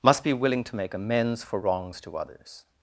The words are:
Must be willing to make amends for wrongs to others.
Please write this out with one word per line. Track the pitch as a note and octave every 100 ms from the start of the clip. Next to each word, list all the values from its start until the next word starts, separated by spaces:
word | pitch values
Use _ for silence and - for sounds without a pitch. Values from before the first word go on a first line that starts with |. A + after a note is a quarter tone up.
Must | B2 C#3+
be | D#3
willing | B2+ C3 B2+
to | A#2
make | G#2 F#2+
amends | F#2+ G2+ A#2+ A#2+ A#2
for | - G2+
wrongs | F#2+ F#2 F#2 F2+
to | - E2
others. | D#2 - - - _ _